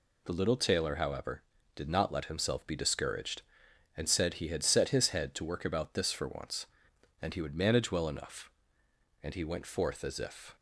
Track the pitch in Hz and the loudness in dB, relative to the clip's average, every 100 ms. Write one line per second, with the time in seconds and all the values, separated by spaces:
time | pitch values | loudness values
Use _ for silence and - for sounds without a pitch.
0 | _ _ - 90 98 127 - 87 80 73 | _ _ -6 2 2 4 4 4 4 0
1 | 73 67 - 64 _ _ _ - 73 90 | -2 -2 -6 -8 _ _ _ -8 0 2
2 | 101 71 - 78 - 65 - 76 - - | 2 0 -4 -4 -2 -2 -4 -2 0 0
3 | 65 50 - - _ _ - _ _ - | -2 -2 -6 -10 _ _ -20 _ _ -6
4 | 82 - 90 - 80 85 - 120 95 135 | 2 4 2 0 -4 0 4 4 6 4
5 | - 90 69 - 80 87 90 80 78 - | 4 0 -2 -4 -4 -4 -2 -2 -2 -2
6 | 92 - 69 - - - - _ _ _ | -2 -2 -6 -6 -8 -8 -8 _ _ _
7 | _ _ 80 90 78 78 98 120 117 87 | _ _ -6 -4 -4 2 6 6 4 0
8 | 80 73 - - - _ _ _ _ _ | 0 -4 -10 -14 -16 _ _ _ _ _
9 | _ _ 73 95 78 87 - - 80 - | _ _ -8 -4 -4 -4 -4 0 0 0
10 | 69 - 58 - - - | -6 -4 -8 -8 -18 -18